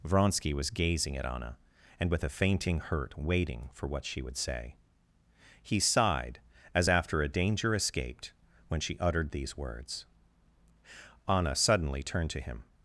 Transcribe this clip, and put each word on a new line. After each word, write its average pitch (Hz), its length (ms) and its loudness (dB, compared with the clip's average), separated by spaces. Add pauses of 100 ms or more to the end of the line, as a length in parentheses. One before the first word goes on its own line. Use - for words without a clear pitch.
Vronsky 92 500 4
was 69 160 -2
gazing 78 480 0
at 65 80 -4
Anna, 62 320 -6 (420)
and 90 100 2
with 82 140 2
a 73 60 -2
fainting 92 500 2
hurt 71 380 -4
waiting 73 560 0
for - 140 -8
what 69 180 -4
she - 160 -6
would 64 160 -8
say. 60 380 -6 (880)
He 107 180 0
sighed 71 600 2 (340)
as 90 160 6
after 87 340 4
a 73 60 2
danger 101 460 0
escaped - 580 -4 (360)
when 80 120 0
she - 200 -6
uttered 82 320 0
these 69 260 -6
words. 60 480 -10 (1200)
Anna 90 280 2
suddenly 76 460 2
turned 80 300 -2
to - 100 -6
him. 58 260 -12 (180)